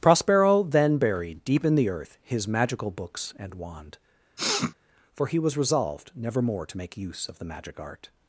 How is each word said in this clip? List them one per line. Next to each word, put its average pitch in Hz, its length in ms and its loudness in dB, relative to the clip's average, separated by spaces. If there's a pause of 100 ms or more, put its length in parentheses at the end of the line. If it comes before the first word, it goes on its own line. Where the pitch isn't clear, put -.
Prospero 196 600 6
then 151 340 4
buried 90 480 -2
deep 135 180 2
in 156 120 4
the 135 120 4
earth 85 360 -6
his 107 240 -4
magical 113 420 0
books - 480 -10
and 95 160 -12
wand, 82 460 -14 (1160)
for 135 140 -2
he 165 100 -2
was 156 180 0
resolved 123 600 0
never 117 260 -2
more 104 240 0
to - 140 -10
make 90 180 -10
use 95 320 -8
of - 100 -16
the 85 60 -10
magic 80 340 -12
art. 73 300 -14 (200)